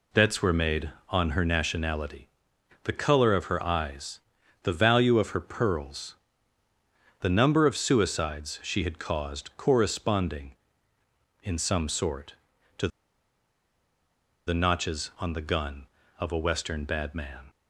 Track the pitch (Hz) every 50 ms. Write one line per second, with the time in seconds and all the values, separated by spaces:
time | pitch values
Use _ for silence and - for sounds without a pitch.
0 | _ _ _ 110 107 107 - - - 92 85 82 80 80 78 78 80 80 - -
1 | _ - - 92 87 80 71 95 87 82 85 82 78 - - 85 80 80 78 78
2 | 76 76 - - - _ _ _ _ _ _ _ _ _ - _ _ - - -
3 | - - 147 135 123 113 101 90 - - 90 82 - 85 87 82 78 71 69 69
4 | - - - - _ _ _ _ _ _ _ _ _ 101 87 85 110 113 120 120
5 | 123 123 120 110 98 - - 90 85 - - - 120 104 87 76 69 69 71 -
6 | - - - _ _ _ _ _ _ _ _ _ _ _ _ _ _ _ _ _
7 | _ _ _ _ - 95 90 104 123 147 147 160 156 143 117 - - - 143 117
8 | 95 82 - - 82 78 76 73 76 - - - - - - 104 85 87 78 -
9 | - - 85 76 73 73 71 73 - - _ - - - 135 120 107 90 - -
10 | _ 113 104 98 92 82 76 73 71 69 - _ _ _ _ _ _ _ _ _
11 | _ _ _ _ _ _ _ _ _ 101 87 80 - - 101 87 80 73 - -
12 | 98 82 71 67 69 - - _ _ _ _ _ _ _ _ - - 87 _ _
13 | _ _ _ _ _ _ _ _ _ _ _ _ _ _ _ _ _ _ _ _
14 | _ _ _ _ _ _ _ _ _ - 85 85 90 90 87 85 - 90 80 76
15 | - - _ - 95 87 80 82 78 76 87 82 76 71 71 71 69 _ _ _
16 | _ _ _ - 95 80 85 82 80 85 80 - - - 82 76 71 - 85 78
17 | 73 73 - 78 71 - - - - - _ _ _